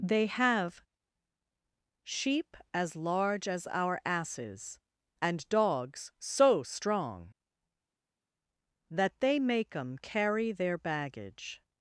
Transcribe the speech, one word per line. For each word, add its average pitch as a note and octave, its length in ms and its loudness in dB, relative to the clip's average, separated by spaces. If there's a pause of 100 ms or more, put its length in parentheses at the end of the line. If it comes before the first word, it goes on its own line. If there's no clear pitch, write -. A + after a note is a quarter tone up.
They G#3+ 220 2
have A3 560 0 (1200)
Sheep - 540 -2 (160)
as F3 220 -2
large F#3+ 520 0
as F3+ 200 -4
our F3+ 360 0
Asses, C3+ 760 -6 (420)
and E3+ 260 0
Dogs D#3+ 720 0
so B3 460 4
strong, A#2+ 680 -4 (1600)
that F#3 320 0
they C#4 180 4
make A#3+ 360 0
'em C3 240 -4
carry G#3+ 540 0
their F3+ 260 0
Baggage. C#3+ 800 -6 (200)